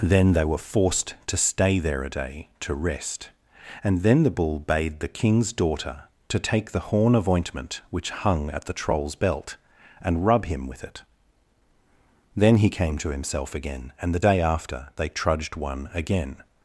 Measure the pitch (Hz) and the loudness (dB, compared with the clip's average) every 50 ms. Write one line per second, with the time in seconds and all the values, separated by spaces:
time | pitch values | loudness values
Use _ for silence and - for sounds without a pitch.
0 | - 85 98 95 95 95 87 82 78 78 78 73 - - - 110 95 90 - - | 4 4 4 6 6 6 6 4 2 0 -2 -4 -6 -2 0 2 2 2 2 -2
1 | - - - _ _ - - - - - - - 95 95 98 92 80 80 71 65 | -4 -6 -12 _ _ -6 -4 -2 -2 -2 0 2 2 2 2 2 0 -2 -2 -4
2 | 67 69 - 73 67 65 73 78 85 _ _ _ - - 73 71 80 87 73 - | -6 -6 -6 -8 -8 -8 -10 -14 -16 _ _ _ -8 -6 -6 -2 -2 -4 -4 -4
3 | - - - - - - _ _ _ _ _ - - - - - - 104 95 90 | -8 -10 -10 -12 -14 -18 _ _ _ _ _ -20 -20 -18 -18 -4 0 0 2 4
4 | 87 107 123 156 165 127 87 - 85 78 78 76 76 - 78 78 80 80 76 76 | 4 6 6 6 6 4 2 2 0 0 -2 -4 -2 0 0 0 0 -4 -4 -6
5 | - - _ - - 110 107 117 117 - - - 92 80 76 76 - - - 71 | -8 -8 _ 0 2 4 4 4 2 0 0 0 0 0 0 -2 -6 -10 -10 -12
6 | - _ _ _ _ _ - 104 - - - 110 107 - - - - - - 104 | -16 _ _ _ _ _ -4 -4 -2 0 -2 -2 -2 -2 -6 -6 -4 0 2 4
7 | 110 117 123 117 90 92 92 87 82 - - 69 65 - - - _ _ - 87 | 4 6 4 4 4 2 2 2 0 -2 -8 -10 -10 -10 -12 -14 _ _ -8 -6
8 | - - - - - 104 92 78 73 73 71 - - - - - - - - 76 | -6 -6 -10 -2 0 0 2 2 -2 -4 -6 -8 -8 -8 -10 -6 -2 -2 -2 -2
9 | 73 73 - _ 104 95 76 - - - - _ _ _ _ _ - - _ - | -2 -6 -4 _ 0 0 0 -2 -6 -14 -18 _ _ _ _ _ -20 -20 _ -6
10 | - 92 87 82 90 107 117 117 - 82 82 67 65 65 65 - - - _ - | -2 -2 0 2 4 2 2 2 0 -4 -6 -6 -6 -10 -10 -12 -14 -16 _ -20
11 | - _ _ _ _ _ _ _ _ _ _ _ _ _ _ _ _ _ _ _ | -20 _ _ _ _ _ _ _ _ _ _ _ _ _ _ _ _ _ _ _
12 | _ _ _ _ _ _ _ 98 101 110 117 107 107 98 - - 90 80 76 73 | _ _ _ _ _ _ _ 4 6 8 8 8 6 4 4 2 0 0 0 -2
13 | - 80 71 69 67 - - 73 67 - - 76 67 71 67 65 64 65 - - | -4 -4 -4 -4 -6 -4 -4 -6 -6 -6 -8 -8 -8 -8 -10 -10 -12 -14 -12 -6
14 | - 87 85 87 - 104 98 92 82 80 80 80 - - - 64 71 - _ - | -4 -2 -2 4 4 4 4 4 2 2 0 -2 -4 -8 -10 -10 -12 -14 _ -6
15 | 80 76 _ - - 87 80 78 76 - - 80 71 71 65 67 69 - - 85 | -6 -6 _ -2 0 0 0 0 -2 -8 -8 -8 -6 -6 -6 -8 -10 -8 -8 -8
16 | 80 - 98 92 76 67 67 - - _ _ _ | -4 -2 -2 -2 -2 -4 -10 -16 -20 _ _ _